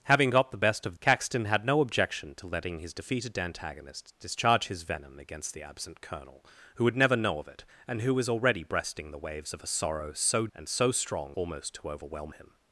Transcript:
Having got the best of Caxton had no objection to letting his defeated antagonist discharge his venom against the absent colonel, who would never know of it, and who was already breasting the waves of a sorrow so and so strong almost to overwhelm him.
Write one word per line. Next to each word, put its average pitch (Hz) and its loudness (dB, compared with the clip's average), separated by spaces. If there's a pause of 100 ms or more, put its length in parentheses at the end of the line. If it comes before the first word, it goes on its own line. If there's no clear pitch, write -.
Having 139 6
got 127 6
the 113 -10
best 107 2
of 87 -6
Caxton 123 4
had 104 2
no 143 4
objection 95 0
to - -14
letting 85 -4
his 85 -10
defeated 117 -4
antagonist 76 -8
discharge 117 2
his 85 -8
venom 71 -8
against 73 -10
the 76 -12
absent 73 -12
colonel, 67 -12 (320)
who 117 2
would 120 4
never 131 6
know 95 2
of 71 -12
it, - -18 (240)
and 113 -4
who 131 2
was 123 0
already 117 2
breasting 76 -2
the 73 -10
waves 78 -8
of 80 -12
a - -6
sorrow 76 -2
so 113 2
and - -12
so 123 2
strong 73 -2
almost 82 -4
to - -8
overwhelm 76 -8
him. - -20 (160)